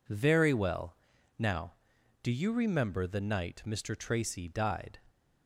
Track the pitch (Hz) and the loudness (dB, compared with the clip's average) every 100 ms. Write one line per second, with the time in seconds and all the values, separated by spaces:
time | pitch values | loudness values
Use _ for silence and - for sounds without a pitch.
0 | - 104 143 160 156 123 95 82 85 - | -8 0 4 6 6 4 2 0 -6 -14
1 | _ _ _ - 110 85 85 _ _ _ | _ _ _ -2 0 0 -4 _ _ _
2 | _ _ 123 120 196 233 226 165 113 92 | _ _ -4 0 0 0 0 2 0 0
3 | 92 101 101 104 87 - 107 107 - 107 | -2 -2 0 -2 -2 -6 -6 -6 -6 -8
4 | - 117 110 - 87 110 107 85 - - | -2 -2 -2 -6 -8 -2 -2 -2 -8 -16
5 | _ _ _ _ | _ _ _ _